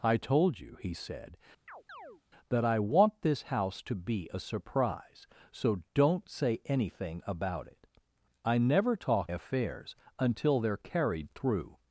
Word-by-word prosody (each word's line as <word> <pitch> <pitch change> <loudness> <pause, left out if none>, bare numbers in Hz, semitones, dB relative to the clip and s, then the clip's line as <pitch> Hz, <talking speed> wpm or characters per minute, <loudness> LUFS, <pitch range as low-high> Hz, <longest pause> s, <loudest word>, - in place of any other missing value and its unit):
"I 115 0 +5
told 150 +8 +3
you," - - -16
he 90 -3 -5
said, - - -10 1.1
"that 120 -1 +2
I 115 -1 +3
want 200 - +5
this 150 -4 +2
house 95 0 -2
to - - -4
be 95 -2 -4
a - - -5
surprise, - - -3 0.2
so 100 -5 -1
don't 170 +7 +4
say 120 -10 -1
anything 95 - -2
about 90 -3 -4
it. - - -25 0.6
I 115 +1 +3
never 195 - +4
talk 100 - 0
affairs 105 +7 -4 0.2
until 130 +2 +2
they're 110 -3 0
carried 100 - -2
through." - - -2
115 Hz, 140 wpm, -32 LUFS, 95-145 Hz, 1.1 s, I